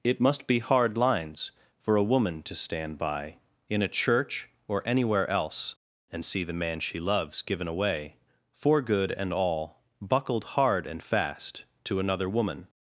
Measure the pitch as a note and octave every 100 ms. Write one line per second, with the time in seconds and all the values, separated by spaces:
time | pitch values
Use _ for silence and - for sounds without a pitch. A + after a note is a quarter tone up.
0 | A#2+ B2 B2+ C#3+ - A#2+ - C3 A#2+ A2
1 | B2 G#2 D#2+ - - _ _ _ - G#2+
2 | G#2 C3 G2 D#2+ - - - E2 D#2+ D2+
3 | D#2 D2 D2+ - _ _ _ G#2 G2 -
4 | - A#2+ C#3+ - - _ - G2 A2 B2+
5 | A#2 G#2 F2+ F#2+ D#2 - - - _ _
6 | _ E2+ E2 G2 F2 E2+ E2+ D#2+ - E2+
7 | F2 G2+ D#2 - - F#2 E2+ E2+ G2+ D#2+
8 | D2 _ _ _ _ _ D3 D3+ A#2 G2+
9 | F#2+ F2+ G2 F2 F#2 D#2 D#2+ _ _ _
10 | G2 C3 C#3 A#2 - - C3+ F#2+ D2 D#2+
11 | - G#2+ D2+ D2 - - - _ - F#2+
12 | F#2+ F#2+ F#2 A2 G#2 D2+ F#2+ _